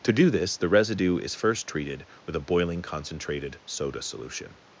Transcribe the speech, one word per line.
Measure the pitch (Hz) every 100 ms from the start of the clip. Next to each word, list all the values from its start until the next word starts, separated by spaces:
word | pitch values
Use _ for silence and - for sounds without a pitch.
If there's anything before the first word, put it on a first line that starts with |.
To | -
do | 113 180
this, | 101 92 -
the | 87
residue | 101 110 101 90 87
is | -
first | - 110 110 -
treated | 78 71 69 - -
with | -
a | 80
boiling | 71 87 85 85
concentrated | - 78 73 78 - 73 69 64 -
soda | - 71 -
solution. | - - 57 - - - - -